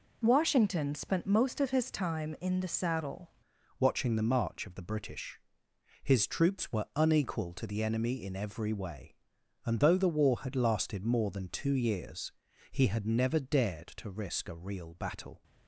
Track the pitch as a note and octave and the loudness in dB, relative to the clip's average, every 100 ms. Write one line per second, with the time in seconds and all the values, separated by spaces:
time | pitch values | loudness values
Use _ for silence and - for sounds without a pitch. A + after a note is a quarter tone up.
0 | _ _ A3+ C4 D#4+ C4 G#3+ E3+ C#3+ D3+ | _ _ 4 4 4 4 4 2 -2 -4
1 | - F#3 F#3+ G#3 C4 - C#4 C4 - - | -2 -2 2 2 2 0 0 0 -2 -6
2 | F3 D#3+ D#3 D#3 F3+ F#3 F3+ - F3 D#3+ | -4 -4 -6 -4 -2 -2 -2 -2 -2 -2
3 | D3 - F3+ _ _ _ _ _ C3 - | -4 -10 -14 _ _ _ _ _ 2 2
4 | B2 A2 A2 B2+ F2+ - - F2+ F2+ G#2+ | 0 0 2 2 0 -4 -12 -10 -6 -6
5 | - - - - _ _ _ _ _ _ | -6 -10 -12 -14 _ _ _ _ _ _
6 | - B2 - - E3 G3 - G#2+ - D3 | 2 2 2 2 2 2 -4 -4 -2 2
7 | D#3+ D#3 C3+ - F2+ F2 G2+ G#2 A2 A2+ | 4 4 2 -4 -4 -6 -6 -2 0 0
8 | A#2 B2+ F#2+ F#2+ G2+ A2 G#2+ G#2 F2+ D2 | 0 -2 -6 -4 -6 -2 -2 -2 -4 -8
9 | - _ _ _ _ _ - A2+ D3 F3+ | -16 _ _ _ _ _ -2 4 4 6
10 | F#3 D3+ C#3+ B2 C3 C3 A#2+ G#2+ - G2 | 2 4 4 4 -2 0 2 2 -2 -2
11 | G#2 A#2+ G#2 F#2 F#2 - C#3 C#3 A#2 G2 | 0 2 0 -2 -8 -4 0 0 2 0
12 | C2+ - - _ _ _ - - C3 A2 | -4 -10 -12 _ _ _ -8 2 2 2
13 | G#2 A#2 B2+ D#3 C3 C#3 A2 D#2+ D#2+ - | 0 2 2 0 2 2 2 -2 -12 -12
14 | G#2+ F#2+ F#2+ - - E2+ F#2 G2 E2 E2+ | -10 -6 -6 -6 -8 -8 -6 -6 -8 -6
15 | F#2 - - - _ _ | -6 -6 -12 -16 _ _